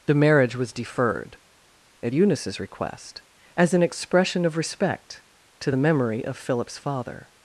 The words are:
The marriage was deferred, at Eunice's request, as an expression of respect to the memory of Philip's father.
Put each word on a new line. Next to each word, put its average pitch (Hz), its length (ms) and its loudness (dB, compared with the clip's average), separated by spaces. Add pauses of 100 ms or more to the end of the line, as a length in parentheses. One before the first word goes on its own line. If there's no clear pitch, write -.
The 151 80 2
marriage 147 400 4
was 123 180 -6
deferred, 117 640 -4 (640)
at 120 140 -4
Eunice's 151 480 0
request, - 600 -10 (360)
as 175 160 4
an 175 100 4
expression 180 640 0
of 160 120 0
respect - 680 -6 (360)
to 139 140 -2
the 131 80 0
memory 131 480 2
of 131 100 -8
Philip's - 420 -6
father. 131 520 -8 (140)